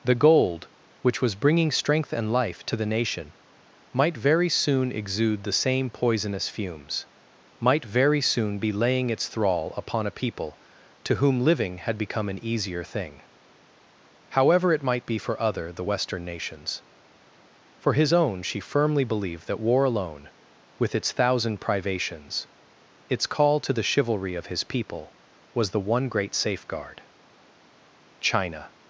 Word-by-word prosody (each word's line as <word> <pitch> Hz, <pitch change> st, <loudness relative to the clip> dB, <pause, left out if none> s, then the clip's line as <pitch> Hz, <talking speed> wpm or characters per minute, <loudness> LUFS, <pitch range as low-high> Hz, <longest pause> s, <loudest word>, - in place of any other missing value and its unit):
The 125 Hz, 0 st, +4 dB
gold 135 Hz, -, +5 dB, 0.3 s
which 125 Hz, -2 st, +1 dB
was 120 Hz, -6 st, +1 dB
bringing 155 Hz, +8 st, +4 dB
strength 150 Hz, +3 st, +1 dB
and 110 Hz, -1 st, -2 dB
life 125 Hz, -2 st, 0 dB
to -, -, -1 dB
the 110 Hz, -1 st, -2 dB
nation 110 Hz, 0 st, -2 dB, 0.6 s
might 145 Hz, +6 st, +2 dB
very 165 Hz, +5 st, +4 dB
soon 130 Hz, -5 st, +2 dB
exude 105 Hz, -1 st, -1 dB
the 100 Hz, -, -4 dB
same 130 Hz, +4 st, +2 dB
poisonous 110 Hz, -5 st, 0 dB
fumes, 85 Hz, -9 st, -6 dB, 0.5 s
might 130 Hz, +3 st, +3 dB
very 135 Hz, +7 st, +3 dB
soon 110 Hz, -6 st, +1 dB
be 110 Hz, +1 st, -1 dB
laying 120 Hz, +4 st, +1 dB
its 115 Hz, -, -2 dB
thrall 100 Hz, -5 st, 0 dB
upon -, -, -3 dB
a -, -, -7 dB
people -, -, -5 dB, 0.4 s
to -, -, +1 dB
whom 135 Hz, -3 st, +3 dB
living 125 Hz, -, +2 dB
had 110 Hz, +4 st, -4 dB
become 110 Hz, -1 st, -3 dB
an 95 Hz, +3 st, -7 dB
easier 105 Hz, -6 st, -3 dB
thing. 85 Hz, -6 st, -8 dB, 1.1 s
However 170 Hz, +6 st, +5 dB
it 150 Hz, -2 st, 0 dB
might 125 Hz, -2 st, 0 dB
be 115 Hz, -2 st, -2 dB
for -, -, -4 dB
other, 105 Hz, -7 st, -2 dB
the 90 Hz, +3 st, -6 dB
Western 100 Hz, -3 st, -2 dB
nations, 85 Hz, -1 st, -6 dB, 1.0 s
for -, -, +2 dB
his 155 Hz, +2 st, +4 dB
own 135 Hz, -, +3 dB
she 100 Hz, +2 st, -3 dB
firmly 145 Hz, +5 st, +2 dB
believed 100 Hz, -8 st, -4 dB
that -, -, -3 dB
war 120 Hz, +5 st, +3 dB
alone, 90 Hz, -, -2 dB, 0.5 s
with -, -, 0 dB
its -, -, 0 dB
thousand 120 Hz, -5 st, +1 dB
privations, 95 Hz, -6 st, -3 dB, 0.6 s
its -, -, +1 dB
call 150 Hz, 0 st, +3 dB
to 135 Hz, -, -1 dB
the 110 Hz, -3 st, -1 dB
chivalry 105 Hz, -9 st, +1 dB
of 85 Hz, -, -7 dB
his -, -, -2 dB
people, -, -, -6 dB, 0.4 s
was 110 Hz, -6 st, 0 dB
the 105 Hz, -, 0 dB
one 120 Hz, +6 st, 0 dB
great 100 Hz, -4 st, -2 dB
safeguard. -, -, -3 dB, 1.2 s
China! -, -, 0 dB
115 Hz, 150 wpm, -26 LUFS, 100-135 Hz, 1.2 s, gold